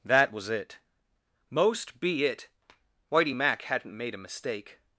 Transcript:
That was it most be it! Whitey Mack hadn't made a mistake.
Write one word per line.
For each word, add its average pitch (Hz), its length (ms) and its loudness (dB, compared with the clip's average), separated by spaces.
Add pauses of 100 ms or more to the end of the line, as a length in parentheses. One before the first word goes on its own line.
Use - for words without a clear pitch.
That 131 280 6
was 104 180 -8
it 107 300 -4 (720)
most 208 460 0
be 170 240 0
it! 131 260 -2 (600)
Whitey 156 240 2
Mack 127 280 0
hadn't 110 360 -6
made 117 160 -6
a 98 40 -12
mistake. 104 600 -10 (200)